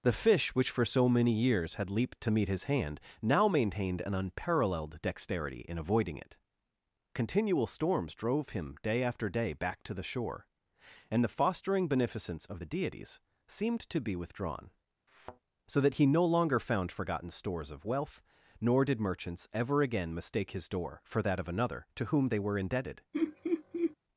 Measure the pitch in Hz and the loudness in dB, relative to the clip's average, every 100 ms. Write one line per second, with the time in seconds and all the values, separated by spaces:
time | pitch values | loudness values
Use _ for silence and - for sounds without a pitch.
0 | 127 - 226 180 - 127 127 - 117 131 | 2 4 4 4 4 0 0 2 2 4
1 | 123 120 120 110 127 104 82 - 98 101 | 4 6 4 4 2 2 0 -4 -2 0
2 | 123 - 117 107 98 95 - 143 76 73 | -2 -2 0 2 2 0 0 0 -2 -6
3 | - - 107 156 214 165 110 92 95 90 | -14 -4 2 4 4 4 2 0 -2 -2
4 | - 95 95 - - 165 104 82 78 78 | -2 -2 -4 -6 -2 2 2 0 -4 -6
5 | 92 - - 90 73 60 - 85 78 113 | -6 -6 -4 -4 -4 -8 -8 -6 2 2
6 | 87 73 - - _ _ _ _ _ _ | 2 -6 -12 -20 _ _ _ _ _ _
7 | _ - 113 190 220 165 113 - 160 165 | _ -4 0 0 2 2 0 0 0 0
8 | 82 - 113 143 143 104 73 73 110 117 | -2 -4 0 0 -2 -6 -6 -6 -4 0
9 | 123 - 107 113 113 73 87 - - 95 | -2 -2 -4 -2 -2 -4 -6 -6 -10 -8
10 | - 127 104 50 - _ _ _ - - | -6 -4 -4 -8 -14 _ _ _ -20 -20
11 | _ 113 117 - 151 180 - 196 170 131 | _ 2 2 2 0 0 0 0 2 2
12 | 120 110 - 82 - 87 82 180 185 - | 0 -2 -6 -6 -8 -8 -6 -4 -4 -6
13 | - - _ _ - - 220 233 - 165 | -14 -16 _ _ -10 -4 -2 -2 -2 -4
14 | 110 90 85 - 90 64 - _ _ _ | -2 -4 -6 -4 -4 -4 -12 _ _ _
15 | _ _ - - _ _ - 143 139 131 | _ _ -16 -16 _ _ -2 2 2 6
16 | 143 156 175 170 165 123 - 107 90 - | 6 6 4 4 4 2 2 0 0 -4
17 | 87 82 85 - 107 87 76 73 104 131 | -4 -4 -4 -6 -4 -4 -6 -8 -4 -4
18 | 151 - _ _ _ - 113 127 135 120 | -4 -10 _ _ _ -2 4 4 4 2
19 | 101 87 92 85 - 110 120 143 139 110 | 0 -2 -6 -8 -6 -4 0 2 2 0
20 | 85 82 - 113 95 95 - 95 78 73 | -2 -4 -4 -4 -4 -6 -4 -4 -4 -10
21 | - 113 101 90 82 87 123 67 - - | -4 -2 0 -2 -2 -2 -2 -4 -12 -8
22 | 113 147 131 110 101 101 95 127 123 - | 0 2 2 0 0 -2 0 -2 -4 -12
23 | _ 294 320 - 349 339 - 349 339 - | _ -2 -2 -4 -4 -4 -4 -4 -4 -4
24 | _ | _